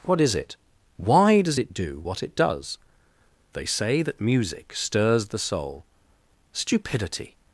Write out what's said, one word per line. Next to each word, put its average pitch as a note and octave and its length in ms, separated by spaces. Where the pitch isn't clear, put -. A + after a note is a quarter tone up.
What F3 180
is C3 120
it? C#2+ 240
Why F#3+ 460
does D3+ 180
it - 160
do D2 300
what E2+ 180
it - 140
does? D2+ 440
They - 120
say C3 380
that - 160
music A2 560
stirs A2 520
the G#2+ 120
soul. C#2+ 460
Stupidity! - 840